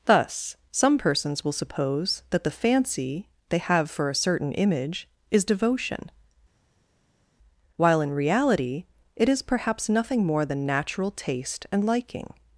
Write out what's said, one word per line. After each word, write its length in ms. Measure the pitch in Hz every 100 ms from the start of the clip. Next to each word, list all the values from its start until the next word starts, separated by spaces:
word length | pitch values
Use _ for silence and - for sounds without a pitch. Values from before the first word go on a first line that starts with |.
Thus, 520 | - 190 - - - - _
some 260 | - 269 294
persons 460 | 165 143 147 143
will 80 | 151
suppose 720 | 143 - - 139 139 185 - _
that 120 | 175
the 80 | 151
fancy. 760 | - 233 262 262 - 131 151 - _ _
they 80 | 175
have 340 | - 175 151
for 180 | - 143
a 60 |
certain 380 | 139 185 175 143
image 560 | - 202 151 139 175 - _ _
is 140 | 208
devotion, 680 | 190 196 226 254 - - - _ _ _ _ _ _ _ _ _ _ _ _ _ - _ _ -
while 240 | 170 160
in 80 | 147
reality 760 | 143 143 214 285 180 123 139 - _ _ -
it 100 | 240
is 160 | 269
perhaps 460 | - 247 - 226 -
nothing 380 | 214 226 247 180
more 180 | 151 147
than 200 | 139 139
natural 440 | 139 151 - 190
taste 560 | - - 127 127 - -
and 140 | 202 208
liking. 480 | 240 247 - - - _